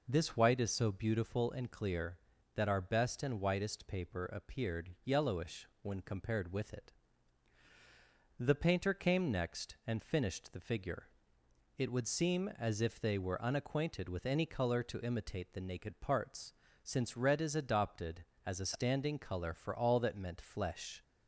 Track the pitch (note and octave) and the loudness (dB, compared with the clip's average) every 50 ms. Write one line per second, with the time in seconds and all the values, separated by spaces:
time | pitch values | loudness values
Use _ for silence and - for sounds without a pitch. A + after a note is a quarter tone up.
0 | _ - A#2+ D#3 E3 - - A#2 A2+ A#2 B2+ B2 A#2+ G2 - - A#2+ G#2+ G2 - | _ 2 2 2 2 2 4 6 8 8 8 6 2 0 2 2 2 0 0 0
1 | A2+ A2 A2 A2 A2+ - - A#2+ A#2+ A#2+ - C3 B2+ - - - G#2+ G2 F2+ E2+ | 0 2 2 2 0 0 0 0 0 0 0 -4 -6 -8 -6 -4 -2 0 0 0
2 | E2 E2+ F2 - _ _ _ _ _ _ _ - G#2+ G2+ G2+ G2 F#2 - A2+ A2 | -2 -4 -6 -12 _ _ _ _ _ _ _ 0 2 2 2 0 0 0 2 2
3 | B2 A#2+ - - - C3+ A#2+ G2+ F#2+ G2 G2 G2 G2+ G#2+ - - - - G#2+ F#2+ | 2 0 -2 -4 -4 -4 -2 0 2 2 2 2 0 -2 -4 -8 -10 -6 -4 -6
4 | F2 - - F2+ F2+ - - G2+ - - - C#3 B2 F#2+ E2 E2 E2 F#2 F2 _ | -6 -4 -4 -6 -4 -4 -6 -8 -8 -8 -2 0 0 0 0 -2 -4 -6 -14 _
5 | _ B2 C3 C#3+ D#3 C3 G2 E2+ D#2+ - - - - - _ _ - G2+ G2 F#2+ | _ 2 4 4 4 4 2 0 -2 -4 -8 -16 -16 -20 _ _ -6 -4 -4 -4
6 | - - G2+ F#2+ - - A2+ G#2+ F2+ F2 F2+ G2+ G#2+ - - - - - _ _ | -4 -6 -6 -6 -2 0 0 0 -2 -2 -4 -4 -4 -4 -10 -14 -14 -18 _ _
7 | _ _ _ _ _ _ _ _ _ _ _ _ - - - - - - - - | _ _ _ _ _ _ _ _ _ _ _ _ -20 -20 -20 -20 -20 -20 -20 -20
8 | - _ _ _ _ _ _ - B2 B2 C#3+ - - E3+ F3+ F3 - G3 F#3 - | -20 _ _ _ _ _ _ -2 2 2 2 4 4 4 4 4 2 0 -2 2
9 | - F3+ F3+ F#3 F#3 D#3 G#2+ F2+ E2+ - - - - - - _ _ - A2+ G#2+ | 2 2 4 4 2 2 2 0 0 -2 -4 -12 -12 -12 -14 _ _ -4 -4 -4
10 | - - - D#3 B2 F#2 - - - - - F#2 - - A#2 G#2+ F#2 F2+ E2 - | -2 0 0 0 0 0 -2 -6 -12 -14 -16 -16 -4 -4 -4 -4 -2 -6 -8 -8
11 | - - _ _ _ _ _ _ _ _ _ _ _ _ _ - C3 A2+ A#2+ B2 | -10 -20 _ _ _ _ _ _ _ _ _ _ _ _ _ -4 -2 0 0 -2
12 | A#2 - - - E3+ F3 F3+ F3+ F#3+ G#3 - - A#2 A2+ G#2+ G2+ A#2 A2+ - - | -2 -2 0 0 2 2 2 2 0 -2 -4 -2 0 0 2 2 2 0 0 0
13 | - A2 G#2 G2 F#2 F#2 F#2 - - A#2+ C#3 C#3+ - - - D3+ D#3 E3 - - | 0 2 2 2 2 0 -2 0 0 0 0 0 -2 -2 -2 -2 -2 -2 -2 -6
14 | F#2 F2 F2+ F2 - B2+ C#3 D#3 E3 - - - C3 A#2+ A#2+ A#2+ A#2 - - - | -6 -4 -4 -4 -2 0 2 2 0 0 0 -2 0 2 2 0 0 -2 -6 -6
15 | - A#2+ A#2+ A2+ - - - F#2+ F2+ _ - F#2 F#2 F#2 F#2 F#2 - A2 - _ | -4 -2 -2 -2 -4 -4 -6 -6 -8 _ -8 -8 -6 -6 -6 -6 -8 -10 -10 _
16 | - - C#3 A#2 G#2 - - - - - _ _ _ _ _ _ _ - - C3 | -2 0 0 0 0 -4 -10 -16 -16 -16 _ _ _ _ _ _ _ -2 0 0
17 | A#2+ - - A#2+ B2 C3+ D3 D3 D#3+ D#3 C#3+ D#3 C#3 A#2 A2+ G#2 G2+ - - - | 0 0 -2 2 4 4 4 4 2 -2 -2 -2 0 2 2 2 2 2 -2 -8
18 | E2+ D#2+ D#2+ E2+ D#2+ _ _ _ _ G2+ F#2+ F2+ F#2+ - - - B2 B2 C3 C#3 | -8 -8 -8 -10 -14 _ _ _ _ -6 -4 -4 -4 -6 -4 -2 0 0 0 2
19 | C3 D3 D3 C#3 - - G2 F2+ F2 E2 D#2+ - - G#2+ - - A#2+ A#2+ B2 A#2+ | 0 -2 -4 -4 -6 -6 -4 -4 -2 -4 -6 -6 -6 -6 -4 0 2 4 4 4
20 | A#2 A2 - G#2 F#2+ F2+ F2+ - - - - G#2+ G2+ E2+ F2 - - - - - | 2 0 -2 -4 -6 -6 -8 -8 -14 -10 -4 -4 -2 -2 -4 -6 -10 -12 -12 -16
21 | _ _ _ _ _ | _ _ _ _ _